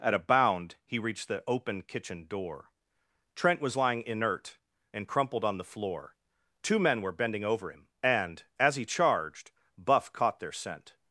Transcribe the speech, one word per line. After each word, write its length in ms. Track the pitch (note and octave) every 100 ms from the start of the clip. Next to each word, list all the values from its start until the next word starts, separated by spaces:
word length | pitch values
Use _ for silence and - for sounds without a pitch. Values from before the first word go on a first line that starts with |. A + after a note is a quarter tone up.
At 140 | A#2+
a 40 | G2+
bound 560 | E2+ C3 A#2+ F2+ E2+ -
he 140 | _ A#2+
reached 300 | A2+ G#2 -
the 160 | G#2+ -
open 360 | B2+ A#2+ G2
kitchen 420 | - A#2 - F2
door. 460 | D#2+ G2+ F2+ D2 - _ _ _ _ _ _
Trent 260 | - F3 F3
was 160 | C#3 C3+
lying 260 | B2+ A#2 A#2
inert 500 | A2 A2 F2+ - - _ _ _
and 120 | G#2 G2
crumpled 380 | C#3+ C3 A#2
on 140 | G#2+ G2
the 60 |
floor. 520 | F2+ A2 G2+ E2 C#2 _ _ _ _ _
Two 160 | - G#3+
men 240 | E3+ A#2
were 100 | F#2+
bending 320 | E2+ A#2 G#2+
over 260 | G#2 A2+ F2+
him. 200 | D2 _ _
And, 420 | C3 A#2+ F2+ D#2+ - -
as 160 | C#3 C#3
he 100 |
charged, 680 | A2+ - E3 F#2+ D#2 - - _ _ -
Buff 340 | F2+ C3+ -
caught 260 | - A#2 -
their 140 | E2+
scent. 440 | - G2 D#2 - _ _